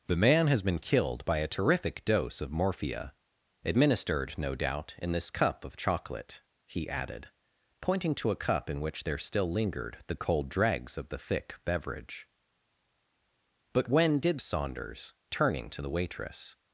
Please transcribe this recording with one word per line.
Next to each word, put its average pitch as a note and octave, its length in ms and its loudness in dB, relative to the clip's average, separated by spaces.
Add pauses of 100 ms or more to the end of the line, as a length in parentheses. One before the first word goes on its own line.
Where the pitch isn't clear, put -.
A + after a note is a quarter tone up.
"The F2+ 80 4
man C#3+ 320 6
has C3+ 140 4
been F#2 180 2
killed D2 460 0
by E2 120 2
a D#2 100 0
terrific G2+ 580 0
dose F#2 360 2
of C#2 100 -4
morphia, D2+ 640 -2 (500)
administered, F2+ 760 2
no C#2 180 -2
doubt, C#2+ 420 -4
in F2 140 -2
this E2+ 180 0
cup - 340 0
of - 140 -12
chocolate," - 640 -4 (240)
he - 240 -4
added, - 400 -8 (520)
pointing F3+ 340 0
to - 160 0
a F#2+ 40 2
cup - 340 0
in C#2+ 120 -2
which D#2 220 -4
there D2 160 -2
still F#2+ 300 0
lingered E2 480 -2 (100)
the E2+ 80 -2
cold D2+ 340 0
dregs E2+ 480 0
of C#2+ 120 -8
the - 80 -6
thick - 380 -4 (100)
beverage. - 600 -4 (1500)
"But - 160 2
when D3+ 300 4
did D#3+ 220 0
Saunders, B1 720 -4 (180)
turning D#2 400 0
to - 100 -8
the C#2 100 -4
waitress. - 680 -4 (160)